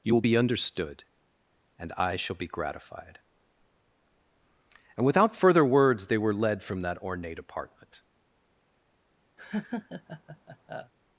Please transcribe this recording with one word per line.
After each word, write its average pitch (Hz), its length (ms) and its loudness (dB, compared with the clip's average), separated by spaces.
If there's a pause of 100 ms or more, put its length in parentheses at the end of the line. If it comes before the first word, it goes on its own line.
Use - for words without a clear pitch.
You 117 120 2
will 117 80 4
be 113 180 4
understood, 107 680 -2 (720)
and 82 180 -12
I 90 200 -2
shall - 180 -8
be 87 120 -8
gratified." 82 720 -10 (1700)
And 117 100 0
without 190 300 4
further 175 300 6
words, 127 420 4
they 113 100 0
were 107 160 0
led 104 300 -2
from 92 180 -6
that 87 180 -4
ornate 87 400 -8
apartment. - 640 -14 (3250)